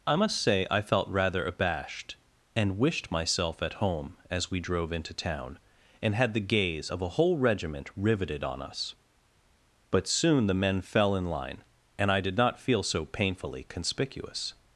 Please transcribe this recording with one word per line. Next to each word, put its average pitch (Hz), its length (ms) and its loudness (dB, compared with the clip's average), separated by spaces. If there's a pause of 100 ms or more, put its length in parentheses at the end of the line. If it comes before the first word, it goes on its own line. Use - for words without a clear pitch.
I 147 80 4
must 208 280 0
say 95 300 2
I 104 100 2
felt 104 280 2
rather 95 360 0
abashed 85 680 -4 (400)
and 101 220 2
wished 135 340 0
myself 82 500 -2
at 82 140 -4
home 87 420 -2 (140)
as 87 200 -2
we 92 80 -2
drove 85 320 -2
into 82 220 -6
town, 73 460 -6 (420)
and 107 140 0
had 117 180 0
the 113 80 0
gaze 95 500 0
of 90 120 -4
a 92 100 -2
whole 175 260 2
regiment 90 600 0
riveted 95 460 0
on 67 180 -4
us. - 340 -10 (960)
But 92 160 2
soon 143 400 4
the 95 80 4
men 95 260 2
fell 101 340 4
in 92 100 0
line, 69 380 -6 (340)
and 101 140 2
I 98 100 4
did 92 160 -2
not 120 220 2
feel 110 240 2
so 80 220 -2
painfully 76 580 -4
conspicuous. - 880 -6 (220)